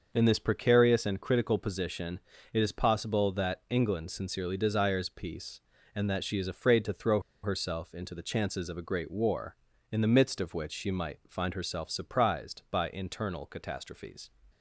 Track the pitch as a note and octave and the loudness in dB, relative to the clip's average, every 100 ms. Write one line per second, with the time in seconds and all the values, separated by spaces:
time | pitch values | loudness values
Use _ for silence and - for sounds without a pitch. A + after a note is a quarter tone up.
0 | _ A#2+ A2+ G#2+ - G#2 B2 A#2+ A#2+ A#2+ | _ 2 4 4 0 0 6 8 8 6
1 | G#2 F#2+ - B2 A#2 G#2+ G#2+ F#2 E2+ - | 2 -4 2 0 2 0 0 -4 -4 -4
2 | F2 F2+ _ - - A2 G#2+ - A#2+ A2 | -6 -6 _ -20 -4 -2 -2 2 2 2
3 | A2 G#2 G2+ F#2+ F#2 F#2 _ B2 A2+ F2 | 0 2 2 2 -2 -4 _ 0 0 -2
4 | D#2+ - F#2+ F#2 F2+ F#2+ G#2+ G#2 G2+ F#2+ | -6 -8 -6 -4 -4 0 0 2 2 0
5 | F2+ - F#2 - - - _ _ _ G#2 | -4 -8 -10 -10 -14 -18 _ _ _ -4
6 | G2+ G2 - G2+ F#2 - B2+ A#2 G#2+ - | -2 -2 -2 -2 -2 0 4 4 2 -2
7 | A2+ G#2+ - _ G#2 F#2+ - E2 E2 E2+ | 2 2 0 _ -4 -4 -4 -6 -6 -10
8 | F2+ E2+ - A2+ G2+ G2+ F2 E2+ E2 F#2 | -10 -8 -4 -2 -2 -2 -6 -8 -4 -4
9 | D2+ F#2+ A2+ D2+ G#1+ _ _ _ _ A2 | -2 0 0 0 -6 _ _ _ _ 0
10 | A2 B2 C3 - F2+ E2+ D2+ - G2+ F#2 | 6 6 6 0 -4 -4 -6 -6 -4 -2
11 | D#2+ C#2+ _ - F2+ F#2+ F2 E2+ D#2+ - | -4 -8 _ -4 -4 -4 -6 -6 -6 -8
12 | F2+ B2+ A2+ D#2 A1+ - _ F#2+ E2+ F#2+ | -4 0 2 0 -8 -16 _ -2 -2 -4
13 | F#2 - G#2+ E2+ C#2+ - - C2 - - | -10 -6 -6 -6 -10 -10 -8 -10 -10 -14
14 | - - - _ - _ | -14 -14 -20 _ -20 _